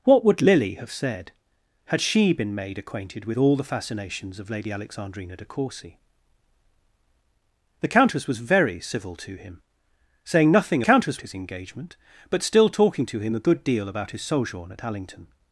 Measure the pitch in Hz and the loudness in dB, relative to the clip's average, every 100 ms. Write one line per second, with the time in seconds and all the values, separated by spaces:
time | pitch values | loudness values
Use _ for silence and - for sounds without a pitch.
0 | - 269 220 190 143 180 101 92 117 - | 6 6 6 4 6 4 2 -6 -12 -8
1 | 135 98 92 _ _ _ _ _ - 160 | -6 -6 -14 _ _ _ _ _ -4 -2
2 | - 220 202 156 104 101 98 95 - 110 | 0 2 4 2 -2 -4 -8 -10 -10 -10
3 | 98 110 101 117 139 139 135 123 - 107 | -10 -10 -6 2 4 4 -2 -8 -6 -8
4 | 95 - 95 92 98 110 110 101 104 - | -8 -10 -12 -12 -8 -8 -6 -8 -10 -12
5 | 101 98 90 90 - - 131 - 85 _ | -12 -12 -14 -16 -12 -8 -8 -10 -20 _
6 | _ _ _ _ _ _ _ _ _ _ | _ _ _ _ _ _ _ _ _ _
7 | _ _ _ _ _ _ _ _ - 226 | _ _ _ _ _ _ _ _ 0 4
8 | 262 143 - 113 117 190 139 87 - 120 | 4 0 -6 -8 0 2 2 -2 -8 -10
9 | 95 87 - 95 98 87 _ _ _ _ | -10 -14 -16 -16 -16 -20 _ _ _ _
10 | _ _ - 170 156 196 - 139 120 254 | _ _ 0 4 6 6 4 0 4 4
11 | 165 - - 95 92 92 92 120 175 - | 4 -8 -12 -12 -12 -12 -12 -14 -14 -18
12 | _ - _ 185 - 220 214 - 208 - | _ -20 _ -4 4 6 6 6 2 2
13 | 123 110 107 110 165 170 - 117 98 101 | -4 -2 -2 0 2 2 2 0 -2 -6
14 | 98 113 - 151 113 92 87 - 120 104 | -8 -10 -4 -2 -2 -6 -14 -10 -8 -8
15 | 92 - 87 _ _ | -10 -16 -20 _ _